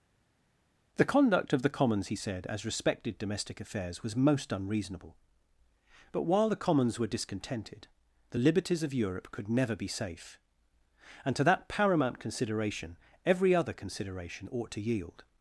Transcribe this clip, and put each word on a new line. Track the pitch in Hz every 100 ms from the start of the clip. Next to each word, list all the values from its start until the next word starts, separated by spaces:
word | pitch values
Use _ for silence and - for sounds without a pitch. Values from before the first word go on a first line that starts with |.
| _ _ _ _ _ _ _ _ _ -
The | 160
conduct | 277 262 180 -
of | 139
the | 127
Commons, | - 127 104 95
he | 104
said, | - 92 -
as | 107 107
respected | - 165 - 120 98
domestic | 101 104 - -
affairs, | - 107 90 87
was | 110 113
most | 139 143 -
unreasonable | 98 98 107 95 90 82 - _ _ _ _ _ _ _ - -
but | 170
while | 165 190 220
the | 196
Commons | - 147 123 110
were | 110
discontented | 117 - 98 - 120 - - - _ _ _ _
the | 123
liberties | 135 170 - 175
of | 151
Europe | 131 101 92 -
could | - 104
never | 117 123 98
be | 98
safe; | - 101 87 - - _ _ _ _ _ _ - -
and | 139 123
to |
that | 147 185 -
paramount | - 208 170 127 -
consideration | 117 - 110 110 107 - 82 85 _ _ -
every | 185 190
other | 180 127
consideration | - 98 - 98 92 87 - 95
ought | 123 110
to | -
yield. | 107 110 85 - _ _